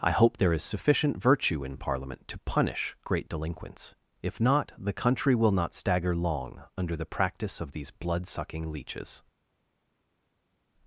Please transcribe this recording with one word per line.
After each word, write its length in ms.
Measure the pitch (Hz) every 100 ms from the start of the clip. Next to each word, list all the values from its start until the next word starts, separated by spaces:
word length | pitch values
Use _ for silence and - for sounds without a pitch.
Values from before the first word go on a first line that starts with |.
I 60 | 82
hope 280 | - 117 -
there 160 | 90
is 100 | 80
sufficient 580 | - - - 139 147 95
virtue 420 | 123 139 - 73
in 140 | 67 67
Parliament 500 | - 67 67 65 -
to 100 | -
punish 560 | - 147 98 - - -
great 260 | - 87 -
delinquents, 640 | 80 80 85 - - - - _ _
if 180 | - -
not 300 | 120 143 -
the 180 | - 101
country 420 | - 123 131 139
will 160 | 123 113
not 240 | 95 85
stagger 400 | - - 90 90
long 480 | 87 87 73 64 - -
under 200 | - 87
the 100 | 80
practice 560 | 80 - 92 _ 104 -
of 100 | 76
these 200 | 76 69
blood 340 | _ 87 85
sucking 460 | 87 - 76 80 80
leeches.'' 500 | 78 - - - - _ _ _ _ _ _ _ _ _ _ _ _ _ _ _ _